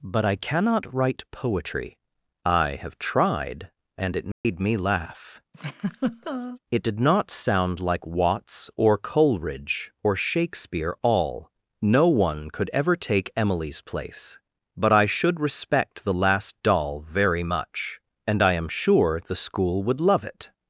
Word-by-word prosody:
But 110 +3 -1
I 100 -1 +2
cannot 205 - 0
write 130 0 -1
poetry. - - -5 0.5
I 80 -6 +2
have - - -11
tried, - - -1 0.3
and 95 -1 -3
it - - -4
made 110 +4 -4
me 105 +4 +1
laugh. 95 -4 -4 1.3
It 120 - 0
did 115 0 -3
not 150 +6 +3
sound 90 -2 +1
like 90 -2 -2
Watts 85 +1 0
or 110 -1 +5
Coleridge 100 - 0
or 105 -2 +3
Shakespeare 170 - -1
all. - - 0 0.3
No 130 +11 +5
one 80 - +2
could - - -4
ever 175 +6 +3
take 100 - -1
Emily's 90 -10 -1
place, - - -6 0.4
but 110 +4 +3
I 105 0 +8
should 165 - +1
respect 150 -2 +1
the 100 -2 0
Last 95 +2 +2
Doll 75 0 +1
very 85 +2 +1
much; 85 0 -4 0.3
and 105 -1 0
I 95 -2 +6
am 85 -2 -3
sure 80 - +3
the 95 0 -7
school 95 +1 0
would 125 +6 0
love 195 +4 +4
it. - - -8
100 Hz, 140 wpm, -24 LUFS, 90-120 Hz, 1.3 s, I